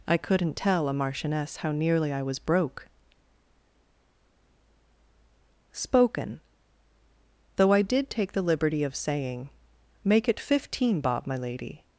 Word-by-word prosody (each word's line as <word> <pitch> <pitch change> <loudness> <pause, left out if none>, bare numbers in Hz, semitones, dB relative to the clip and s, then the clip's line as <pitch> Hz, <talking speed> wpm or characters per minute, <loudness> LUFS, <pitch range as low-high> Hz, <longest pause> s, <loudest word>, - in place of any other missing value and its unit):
I 170 - +4
couldn't 175 -3 0
tell 185 -7 +1
a 140 - -1
Marchioness 145 +2 -3
how 155 - -3
nearly 155 0 +1
I 135 -1 -3
was 135 0 -4
broke! 165 -4 -1 2.8
Spoken 245 -3 +1 1.1
Though 195 +1 +6
I 200 - +6
did 260 +7 0
take 205 -4 -2
the 195 - -1
liberty 155 -3 +1
of 140 -2 -3
saying: 135 -3 -4 0.5
"Make 220 +4 +4
it 230 - +2
fifteen 255 - 0
bob, 125 -3 -1
my 135 -1 -3
lady!" 125 -1 -8
155 Hz, 125 wpm, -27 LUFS, 140-195 Hz, 2.8 s, Though